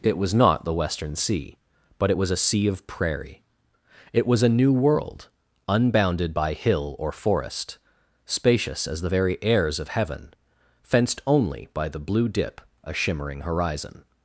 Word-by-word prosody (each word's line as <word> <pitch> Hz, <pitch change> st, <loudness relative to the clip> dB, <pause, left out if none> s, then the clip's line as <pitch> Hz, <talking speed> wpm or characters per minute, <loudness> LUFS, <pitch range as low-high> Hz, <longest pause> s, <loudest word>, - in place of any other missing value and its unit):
It 110 Hz, -, +2 dB
was 100 Hz, 0 st, -1 dB
not 120 Hz, +2 st, +5 dB
the 80 Hz, -, -2 dB
Western 75 Hz, -2 st, -3 dB
Sea, -, -, -2 dB, 0.4 s
but -, -, +3 dB
it -, -, +2 dB
was 95 Hz, -1 st, 0 dB
a 90 Hz, -, +1 dB
Sea 105 Hz, +2 st, +3 dB
of 95 Hz, -2 st, -3 dB
Prairie. -, -, -5 dB, 0.7 s
It 115 Hz, -, +2 dB
was 125 Hz, 0 st, +3 dB
a 120 Hz, -, +7 dB
New 130 Hz, +4 st, +5 dB
World, 145 Hz, +4 st, +1 dB, 0.4 s
unbounded 100 Hz, -6 st, +2 dB
by 75 Hz, -1 st, -1 dB
hill 70 Hz, -2 st, -1 dB
or -, -, -4 dB
forest, -, -, -3 dB, 0.5 s
spacious 120 Hz, -3 st, +1 dB
as 80 Hz, +2 st, -6 dB
the 90 Hz, -, -3 dB
very 95 Hz, -1 st, +1 dB
airs 105 Hz, -9 st, +2 dB
of -, -, -8 dB
heaven, -, -, -4 dB, 0.5 s
fenced 120 Hz, -1 st, +1 dB
only 135 Hz, -, +1 dB
by 75 Hz, 0 st, -3 dB
the 80 Hz, -, -10 dB
blue 110 Hz, +10 st, 0 dB
dip 105 Hz, -, -4 dB, 0.2 s
a -, -, -9 dB
shimmering 70 Hz, -2 st, -3 dB
horizon. 85 Hz, -2 st, -4 dB
95 Hz, 165 wpm, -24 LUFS, 80-115 Hz, 0.7 s, a